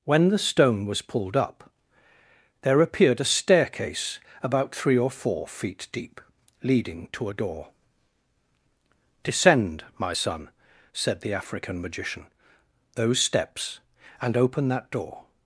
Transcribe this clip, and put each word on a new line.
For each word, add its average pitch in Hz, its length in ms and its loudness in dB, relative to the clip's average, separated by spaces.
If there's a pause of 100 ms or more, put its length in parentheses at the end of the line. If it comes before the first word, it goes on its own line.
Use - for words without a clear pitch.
When 160 260 4
the 202 100 2
stone 117 460 4
was 101 160 -4
pulled 101 340 -4
up, - 360 -2 (880)
there 139 200 4
appeared 160 380 4
a 139 60 -2
staircase - 960 0 (240)
about 135 300 -2
three 131 240 2
or 127 140 2
four 82 360 -4
feet - 440 -10
deep, - 300 -12 (420)
leading 101 500 0
to 107 160 -6
a 98 40 -6
door. 85 400 -8 (1500)
"Descend, 117 640 2 (120)
my 90 160 -4
son," 80 400 -6 (420)
said - 280 -4
the 107 120 -6
African 95 480 -8
magician, 87 460 -10 (680)
"those 117 240 0
steps, - 600 -4 (420)
and 120 160 0
open 127 320 2
that 117 220 -4
door. - 360 -8 (200)